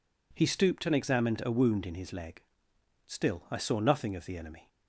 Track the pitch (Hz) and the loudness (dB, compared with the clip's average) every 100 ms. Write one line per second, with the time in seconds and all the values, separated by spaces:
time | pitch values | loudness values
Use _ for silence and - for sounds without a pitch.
0 | _ _ _ - 151 - 190 - 170 143 | _ _ _ 0 0 4 2 2 0 0
1 | 139 127 117 110 - 117 123 101 90 87 | 2 2 2 0 0 2 4 2 -2 -8
2 | 90 92 82 - _ _ _ _ _ _ | -8 -10 -10 -16 _ _ _ _ _ _
3 | _ - 147 87 - 110 - 113 113 143 | _ -2 -2 -2 -8 -8 -2 2 2 2
4 | 110 92 - 87 80 - _ _ | -2 -8 -8 -10 -10 -16 _ _